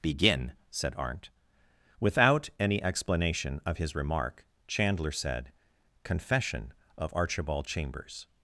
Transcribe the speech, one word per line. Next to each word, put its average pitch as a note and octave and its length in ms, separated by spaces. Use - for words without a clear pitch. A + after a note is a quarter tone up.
"Begin," C#2+ 520
said - 280
Arndt. B1+ 320
Without C3 500
any G2+ 240
explanation E2+ 800
of E2+ 120
his D#2+ 180
remark D2 520
Chandler F2+ 440
said: B1+ 400
"Confession E2+ 680
of D#2 160
Archibald D2+ 520
Chambers. - 640